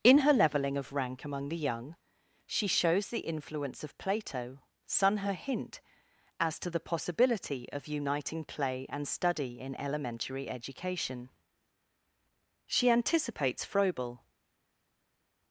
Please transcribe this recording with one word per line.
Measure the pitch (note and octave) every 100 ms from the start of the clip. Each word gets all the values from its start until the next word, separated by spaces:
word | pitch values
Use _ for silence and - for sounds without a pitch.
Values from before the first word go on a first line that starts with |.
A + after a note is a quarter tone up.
In | B3 C#4
her | C#4
levelling | C4+ D#3 D3 C#3 C#3
of | C3
rank | C#3 B2+ B2+
among | D3 C#3 C#3+
the | E3+
young, | C#3+ A#2 B2+ E3 _ _ _ _ -
she | -
shows | G#3 - E3+ F3+ G3+
the | A#3+
influence | - D#3+ - D#3 C#3+ -
of | D3+ -
Plato; | F#3+ G#3+ - C3 B2 C3+ _ _
son | - - G3 G#3
her | G3+
hint | F#3 - A3+ B2 - _ _ _ _ _ _
as | E3 -
to | F3+
the | D#3+
possibility | - E3 - E3 B3+ A3 - C3+ B2
of | C#3+ D3+
uniting | D3 C#3+ D3 - D#3+
play | D#3 - C3+ C3 C3+
and | D3 C#3+
study | - F3 E3+ C3 A#2+
in | A#2+
elementary | - C#3 D3+ C3 A2+ - C3+ C3+
education, | B2 - - F#3 F3+ - B2+ B2 _ _ _ _ _ _ _ _ _ _ _ _ _
she | _ - B3
anticipates | A#3 - D#4+ - - C3+ -
Froebel. | - G3+ G3 D#3 B2 B2 _ _ _ _ _ _ _ _ _ _ _ _ _